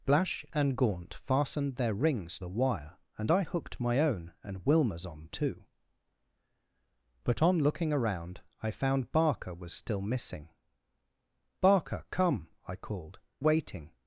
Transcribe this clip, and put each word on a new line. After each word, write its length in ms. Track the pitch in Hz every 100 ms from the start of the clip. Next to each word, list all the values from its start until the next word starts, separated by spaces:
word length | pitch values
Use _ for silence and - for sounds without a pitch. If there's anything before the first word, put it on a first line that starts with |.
Blash 400 | - 147 185 - -
and 220 | 151 143
Gaunt 380 | 127 120 90 85
fastened 640 | - - 135 143 151 143
their 180 | 123 120
rings 460 | 101 156 127 85 -
the 100 | 90
wire, 500 | 98 131 92 73 - _ -
and 120 | 104
I 140 | 185
hooked 360 | 190 - - -
my 200 | 120 123
own 340 | 156 98 82 _
and 220 | 101 92 90
Wilma's 400 | 160 127 82 92
on, 220 | 76 78
too. 340 | - 147 87 - _ _ _ _ _ _ _ _ _ _ _ _ _ _ _
But 180 | - 120
on 160 | 156 175
looking 340 | 147 - 160
around, 480 | 147 117 90 85 90 - _
I 80 | 113
found 420 | - 135 135 120
Barker 420 | 156 165 117 -
was 180 | 87 87
still 280 | - - 101
missing. 500 | 98 123 - 80 78 _ _ _ _ _ _ _ _ _ _ _
"Barker, 460 | 190 196 - 85 -
come!" 400 | - 180 117 80 _ -
I 80 | 92
called. 440 | - 101 80 - _ _
"Waiting." 540 | 151 160 - 87 73 _